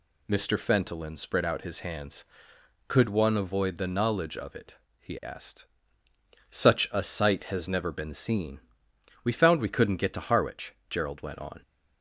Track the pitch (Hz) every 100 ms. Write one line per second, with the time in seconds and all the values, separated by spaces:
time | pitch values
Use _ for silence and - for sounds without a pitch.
0 | _ _ - 101 - 104 - 104 92 82
1 | 78 78 - 92 85 80 87 80 90 78
2 | 71 - - - - - _ _ _ 131
3 | 113 104 110 107 95 98 95 87 92 92
4 | 110 104 80 - 71 - - - _ _
5 | - - - - - - - _ _ _
6 | _ _ _ _ _ - 123 113 - 101
7 | 95 - 104 95 - 95 85 92 85 80
8 | 78 73 - 110 78 69 _ _ _ _
9 | - - 120 117 165 165 107 - 107 90
10 | 95 - - 117 73 - - _ _ 85
11 | 76 73 78 - - - _ _ _ _